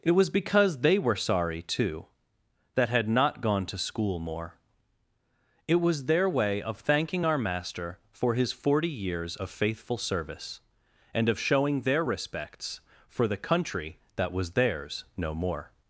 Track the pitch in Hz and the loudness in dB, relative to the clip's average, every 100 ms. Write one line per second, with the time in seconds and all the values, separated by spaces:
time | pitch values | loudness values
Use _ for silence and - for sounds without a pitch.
0 | 165 175 175 196 - 208 202 139 147 196 | 4 4 4 0 2 4 4 4 4 4
1 | 131 101 - 95 85 82 - - 104 78 | 2 0 2 2 2 -2 -6 -2 0 -2
2 | - _ _ _ _ _ _ - 117 123 | -12 _ _ _ _ _ _ 0 2 2
3 | 107 117 143 - 110 101 92 98 - - | 2 2 2 0 0 0 -2 -6 -6 -2
4 | 107 87 82 80 82 - _ _ _ _ | -2 -2 -4 -6 -8 -14 _ _ _ _
5 | _ _ _ _ _ _ - 170 170 156 | _ _ _ _ _ _ 0 2 4 0
6 | 131 160 190 143 104 101 82 107 - 147 | 2 2 2 2 2 0 -2 -4 0 2
7 | 160 180 165 151 104 90 90 - 85 85 | 2 0 0 0 0 -2 -6 -8 -8 -8
8 | _ - 123 117 123 - 143 147 170 131 | _ -2 0 2 0 0 0 0 0 -4
9 | 95 85 85 - 95 - 107 110 - 120 | -4 -2 -4 -6 -10 -2 -2 -2 -6 -6
10 | - 92 78 76 - - _ _ _ _ | -2 -4 -4 -10 -12 -16 _ _ _ _
11 | _ 113 113 110 - 139 143 143 123 147 | _ 0 0 0 2 2 2 0 0 0
12 | 151 95 - - - - - - _ - | -2 -4 -6 -8 -10 -12 -14 -14 _ -20
13 | _ - 113 98 - 175 170 90 78 - | _ 0 0 0 0 -2 0 -6 -8 -14
14 | _ - 90 92 87 123 127 78 73 - | _ -4 -2 -2 -2 0 0 -2 -8 -14
15 | - - 80 80 90 76 73 _ | -12 -6 -4 -2 -4 -4 -8 _